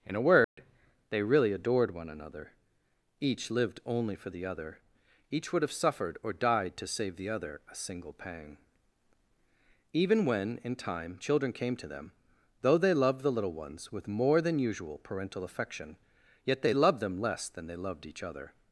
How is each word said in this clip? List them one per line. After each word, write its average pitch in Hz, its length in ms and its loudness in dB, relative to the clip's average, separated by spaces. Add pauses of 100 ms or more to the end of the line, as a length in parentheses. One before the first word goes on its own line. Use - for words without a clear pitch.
In 98 100 -6
a 107 60 0
word, 143 420 6 (460)
they 104 140 2
really 117 280 6
adored 107 420 2
one 82 160 -8
another. 76 440 -12 (680)
Each 131 320 -2
lived 113 340 0
only 117 300 0
for - 140 -10
the 90 160 -6
other. 80 340 -6 (500)
Each - 240 -4
would - 80 2
have 147 100 0
suffered 104 520 0
or 110 100 -4
died 107 440 2
to 92 100 -8
save 95 280 -4
the 92 140 -6
other 82 400 -6
a - 60 -20
single 85 380 -10
pang. 78 440 -12 (1400)
Even 190 320 4
when, 113 380 0
in 120 120 -2
time, 87 440 -6
children 139 320 0
came 123 260 -4
to - 100 -14
them, 73 260 -12 (480)
though 139 160 6
they 180 160 4
loved 131 300 4
the 139 100 2
little 101 200 -2
ones 78 380 -12
with 101 160 -8
more 127 340 4
than 165 180 0
usual 95 400 -2
parental 95 460 -8
affection, 82 520 -8 (460)
yet 131 180 0
they 120 120 4
loved 143 260 4
them 95 200 -2
less 107 300 -4
than 82 180 -12
they 85 80 -10
loved 87 300 -8
each 78 180 -12
other. 73 300 -12 (180)